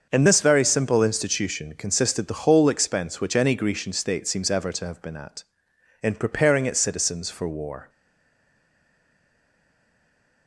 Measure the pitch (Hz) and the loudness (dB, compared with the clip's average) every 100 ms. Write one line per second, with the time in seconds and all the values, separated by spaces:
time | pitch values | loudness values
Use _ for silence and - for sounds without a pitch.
0 | _ 131 160 190 151 147 131 143 127 117 | _ 4 4 6 4 4 4 0 2 4
1 | 110 107 98 - 98 - 76 78 104 - | 4 0 -4 -4 -4 -6 -10 -10 -4 0
2 | 123 - 101 101 - 160 147 - - 101 | 0 0 -4 -2 4 6 6 2 -2 -2
3 | 85 - 98 120 135 120 107 95 - 92 | -4 -6 -2 2 2 0 -2 -2 -6 -6
4 | - 90 - 98 92 98 90 82 87 85 | -4 -4 -2 -4 0 -2 -2 -6 -8 -10
5 | 80 78 71 - - _ _ _ _ _ | -12 -12 -14 -18 -20 _ _ _ _ _
6 | 110 104 113 - 151 139 131 - - 87 | -4 -2 -4 2 2 4 0 -2 -4 -2
7 | - 85 85 - 87 76 76 65 - _ | -4 -4 -10 -8 -8 -6 -8 -12 -16 _
8 | _ _ _ _ _ _ _ _ _ _ | _ _ _ _ _ _ _ _ _ _
9 | _ _ _ _ _ _ _ _ _ _ | _ _ _ _ _ _ _ _ _ _
10 | _ _ _ _ | _ _ _ _